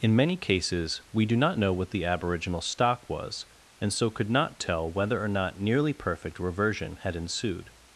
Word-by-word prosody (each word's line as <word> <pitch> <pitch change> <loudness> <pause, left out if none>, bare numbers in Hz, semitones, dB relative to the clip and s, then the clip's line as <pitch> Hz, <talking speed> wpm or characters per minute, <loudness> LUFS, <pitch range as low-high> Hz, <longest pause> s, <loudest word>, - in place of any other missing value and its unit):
In 110 -1 +5
many 145 +9 +5
cases 90 - 0
we 110 0 +3
do 115 +1 +3
not 120 - +4
know 100 -3 +3
what 90 0 -3
the 95 -5 -1
aboriginal 90 0 -1
stock 120 +6 +1
was, - - -6 0.4
and 105 - 0
so 110 +4 +2
could 110 0 -3
not 140 +7 +2
tell 80 -3 -1
whether 100 +5 0
or 110 - -1
not 95 -2 -1
nearly 130 +9 +3
perfect 140 - -5
reversion 100 +2 -1
had 95 -3 -3
ensued. 85 +1 -4
100 Hz, 190 wpm, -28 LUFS, 90-115 Hz, 0.4 s, In